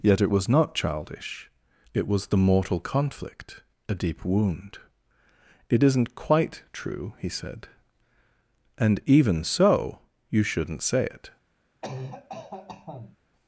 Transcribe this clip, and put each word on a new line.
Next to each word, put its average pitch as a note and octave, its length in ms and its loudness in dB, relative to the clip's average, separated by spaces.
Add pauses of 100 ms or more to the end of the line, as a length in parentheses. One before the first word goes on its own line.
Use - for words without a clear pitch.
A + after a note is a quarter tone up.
Yet G2+ 200 4
it G2+ 100 2
was G2 180 2
not C#3 280 2
childish, - 760 -8 (420)
it - 140 -2
was G2+ 200 0
the G#2 100 2
mortal F#2+ 420 4
conflict, - 840 -6 (260)
a G2+ 60 0
deep F2 280 -4
wound. G2 560 -2 (920)
"It A#2+ 140 4
isn't C3 320 2
quite - 480 -2 (100)
true," - 460 -8
he F2+ 100 -6
said. - 380 -12 (1080)
"And G#2+ 280 2
even A#2+ 380 4
so, C#3+ 560 0 (300)
you G#2+ 140 2
shouldn't E2 400 -4
say B2+ 220 -2
it." - 260 -12 (2250)